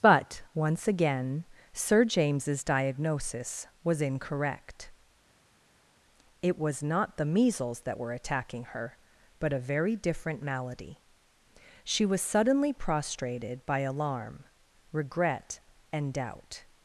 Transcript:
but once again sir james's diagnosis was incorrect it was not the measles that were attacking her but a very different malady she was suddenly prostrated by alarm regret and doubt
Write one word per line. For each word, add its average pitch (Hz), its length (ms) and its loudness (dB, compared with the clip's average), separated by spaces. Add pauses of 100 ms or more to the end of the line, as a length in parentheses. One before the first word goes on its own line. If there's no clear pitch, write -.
but - 400 6 (140)
once 156 320 0
again 147 580 0 (280)
sir 226 320 6
james's 147 580 0
diagnosis 135 1040 -2 (160)
was 165 180 0
incorrect 139 920 -4 (1500)
it 180 180 0
was 147 240 -2
not 165 340 0
the 151 80 0
measles 156 560 2
that 117 180 -6
were 120 160 -6
attacking 123 520 -4
her 117 320 -10 (420)
but 151 140 0
a 135 60 -2
very 147 360 0
different 160 460 -4
malady 127 580 -8 (840)
she - 200 0
was 190 160 2
suddenly 269 520 4
prostrated 123 920 -4
by 139 140 0
alarm 135 640 -4 (460)
regret 151 680 -2 (340)
and 147 200 -2
doubt - 520 -8 (200)